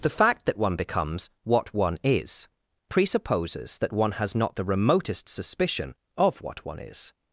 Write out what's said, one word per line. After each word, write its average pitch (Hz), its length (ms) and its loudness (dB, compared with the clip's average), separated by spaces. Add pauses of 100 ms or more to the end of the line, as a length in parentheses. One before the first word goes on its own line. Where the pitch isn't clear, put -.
The 156 80 2
fact - 380 4
that - 100 0
one 98 180 2
becomes 82 540 -2 (140)
what 117 300 2
one 90 300 2
is, 95 440 0 (400)
presupposes 101 920 0
that - 120 -2
one 107 220 2
has 104 200 -2
not 113 220 0
the 101 80 -4
remotest 101 640 2
suspicion - 680 -4 (240)
of 185 240 2
what - 240 -10
one 76 140 -8
is. - 320 -8 (220)